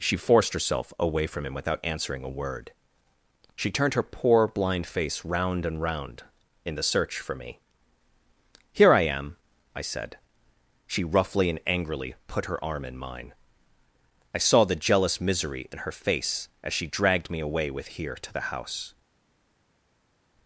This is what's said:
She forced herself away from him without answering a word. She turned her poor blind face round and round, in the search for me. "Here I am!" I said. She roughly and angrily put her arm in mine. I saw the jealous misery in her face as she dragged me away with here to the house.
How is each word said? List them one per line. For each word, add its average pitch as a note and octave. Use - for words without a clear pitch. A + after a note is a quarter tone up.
She -
forced A2+
herself C2+
away D#2
from D2
him C2+
without C2+
answering D2+
a C2
word. C2
She -
turned C3+
her -
poor A2+
blind F#2
face -
round F2+
and D#2+
round, D2+
in E2
the D2
search -
for -
me. B1
"Here G3
I G#2
am!" C#2+
I C#2
said. -
She -
roughly F2+
and D#2+
angrily D#2
put -
her F2+
arm D2+
in B1+
mine. B1+
I G2+
saw A#2
the F#2
jealous F#2+
misery D#2
in D2+
her -
face -
as -
she -
dragged F#2
me E2+
away D2+
with C#2
here C#2+
to -
the -
house. -